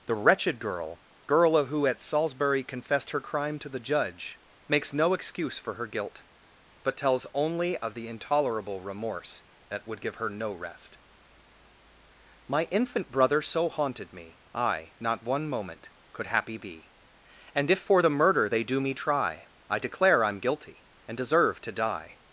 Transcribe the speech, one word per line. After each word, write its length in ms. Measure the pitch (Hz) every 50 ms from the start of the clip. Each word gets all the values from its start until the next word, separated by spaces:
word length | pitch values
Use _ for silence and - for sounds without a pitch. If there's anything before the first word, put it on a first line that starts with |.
| _
The 80 | - 113
wretched 440 | 104 104 143 190 190 - 175 139 113
girl 420 | 113 104 92 87 82 80 85 - _ _ - - -
girl 380 | - 143 160 170 160 160 156 139
who 220 | 123 147 151 143
at 140 | 135 120 -
Salisbury 640 | - - - 151 160 156 131 131 143 139 139 139 127
confessed 480 | - 135 123 - - 143 139 - -
her 100 | - 143
crime 360 | - - - 147 143 151 151 147
to 100 | - 143
the 100 | 131 127
judge, 580 | 113 117 147 147 120 92 87 90 - - - - - - - - -
makes 240 | - 143 147 143 -
no 220 | - 147 156 175 185
excuse 440 | - - - - - 165 127 -
for 180 | - - 113 101
her 120 | 107 117
guilt, 380 | 107 110 110 101 - - - - - - - - - - - - - - - -
but 140 | 139 -
tells 280 | - 147 135 131 127 - - -
only 440 | 139 147 160 170 170 175 175 180
of 160 | - - 113 104
the 160 | 120 113 117
intolerable 720 | 113 110 - - 147 147 147 127 113 110 98 101 98 95
remorse 600 | 90 98 98 104 113 113 95 87 - - - - - - - - - -
that 180 | 101 104 -
would 140 | 110 110 101
give 140 | - 113 101
her 120 | - 113
no 260 | 107 101 104 113 107 98
rest 440 | 85 87 82 85 - - - - - - - - - - - - - - - - - - - - - - - - - - - - - - - - - -
"My 160 | - 135 151 170
infant 460 | - 175 208 247 240 - 226 170 -
brother 320 | 123 135 131 123 143 151 147
so 260 | - - 165 170 165
haunted 420 | - - 147 135 123 - 98 -
me, 280 | - 90 82 82 - - - - -
I 380 | 117 123 113 92 80 80 - - -
not 240 | 117 113 113 104 113
one 240 | 117 131 143 156
moment 440 | 151 139 113 98 90 82 - - - - - - - -
could 120 | - 110
happy 320 | 92 110 110 - - 110
be; 320 | 107 - 98 82 80 - - - - - - - - - - - - - - -
And 160 | 143 143 143
if 80 | 190
for 240 | 190 - - 196 180
the 100 | 165 160
murder 400 | 143 143 156 185 185 143 110
they 160 | 101 113 113
do 160 | 117 110 131 135
me 140 | 135 135
try, 540 | 135 - - 156 147 143 117 85 78 80 - - - - - -
I 80 | 104 110
declare 440 | - - - - 185 190 170 123
I'm 180 | 113 104 101 98
guilty, 440 | 95 120 151 - - - - - - - - - -
and 100 | - 117
deserve 440 | 117 127 117 151 170 160 113 90 -
to 120 | - 117
die." 460 | 101 107 113 113 98 80 80 82 - - - -